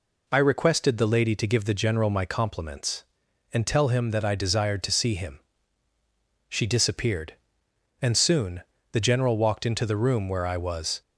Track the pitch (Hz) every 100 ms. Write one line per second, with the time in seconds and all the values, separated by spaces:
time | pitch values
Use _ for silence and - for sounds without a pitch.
0 | _ _ _ 135 139 131 165 156 143 110
1 | 110 117 113 107 104 117 104 98 110 113
2 | 107 101 92 - 110 - 78 71 - -
3 | _ _ _ _ _ 120 110 147 143 123
4 | 117 107 104 101 95 107 104 101 - -
5 | 123 90 87 69 _ _ _ _ _ _
6 | _ _ _ _ _ - 113 117 - -
7 | 120 90 80 - _ _ _ _ _ _
8 | 123 113 - 170 95 87 - _ _ 120
9 | 107 123 131 107 110 104 120 110 107 104
10 | 123 120 95 92 90 90 87 85 80 -
11 | _